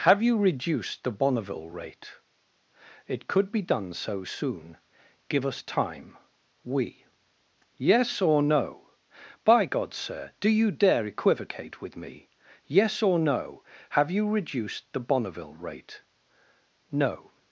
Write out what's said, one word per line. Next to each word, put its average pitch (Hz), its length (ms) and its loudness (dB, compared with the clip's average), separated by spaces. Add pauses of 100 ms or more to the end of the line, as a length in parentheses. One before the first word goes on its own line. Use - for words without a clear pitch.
Have 202 180 6
you 240 120 4
reduced 165 680 -2
the 123 80 -2
Bonneville 104 580 -2
rate?" 82 520 -14 (840)
"It 127 220 -6
could 196 240 2
be 214 100 0
done 104 300 -2
so 98 320 -6
soon. 85 540 -8 (500)
Give 139 180 -2
us 131 160 -6
time. 85 540 -4 (480)
We" 127 400 -4 (720)
"Yes 220 460 2
or 156 200 4
no! 147 500 0 (520)
By 220 220 6
God, 113 320 -2
sir, 76 440 -10
do 214 100 2
you 220 200 4
dare 143 380 4
equivocate 101 760 -2
with 95 140 -10
me? 73 340 -14 (340)
Yes 202 380 0
or 185 160 4
no; 101 460 0 (340)
have 147 140 2
you 208 180 0
reduced 139 640 -4
the 127 60 -4
Bonneville 90 560 -2
rate?" 80 480 -12 (880)
"No." 139 400 -2 (200)